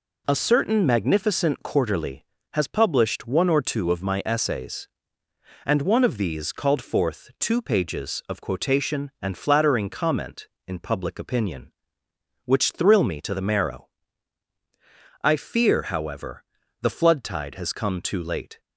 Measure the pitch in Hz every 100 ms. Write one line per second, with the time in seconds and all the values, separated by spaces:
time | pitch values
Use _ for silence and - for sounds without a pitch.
0 | _ _ - 143 - 240 - 220 165 120
1 | 104 202 220 - 165 - - 143 113 90
2 | 76 65 _ _ _ - 147 - 220 135
3 | 113 - 117 143 180 156 - 113 87 87
4 | 95 98 - 113 - 73 64 - - _
5 | _ _ _ _ _ - - 147 151 233
6 | 247 104 95 78 76 - 143 139 - 107
7 | 85 - - _ - 233 - 107 85 78
8 | 69 - - 95 - 92 - 135 - 143
9 | 143 _ 98 92 - 147 156 123 101 -
10 | 165 127 65 - - _ - 92 - 104
11 | 87 - 82 123 104 67 64 _ _ _
12 | _ _ _ _ - 135 - - 180 214
13 | 120 76 - 92 95 104 80 62 - _
14 | _ _ _ _ _ _ _ _ _ _
15 | - _ 139 156 - 233 233 95 - 85
16 | 78 73 67 60 _ _ _ _ 117 -
17 | 165 151 - 87 73 90 90 - 107 92
18 | - 92 82 80 - - _